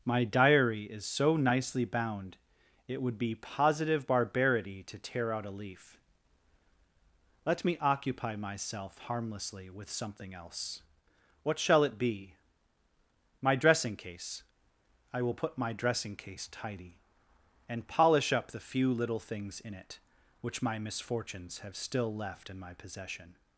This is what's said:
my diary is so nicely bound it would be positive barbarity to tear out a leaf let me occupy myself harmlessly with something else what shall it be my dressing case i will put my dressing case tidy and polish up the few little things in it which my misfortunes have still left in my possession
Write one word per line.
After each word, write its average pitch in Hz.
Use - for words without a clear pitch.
my 123
diary 123
is 104
so 160
nicely 127
bound 107
it 131
would 117
be 113
positive 156
barbarity 120
to -
tear 117
out 107
a 101
leaf 98
let 170
me 175
occupy 135
myself 101
harmlessly 107
with 98
something 101
else -
what 151
shall 160
it 117
be 101
my 135
dressing 135
case -
i 123
will 120
put -
my 117
dressing 110
case -
tidy 90
and 117
polish 160
up 120
the 110
few 131
little 117
things 101
in 110
it -
which -
my 113
misfortunes 107
have 101
still 117
left 104
in 95
my 90
possession 90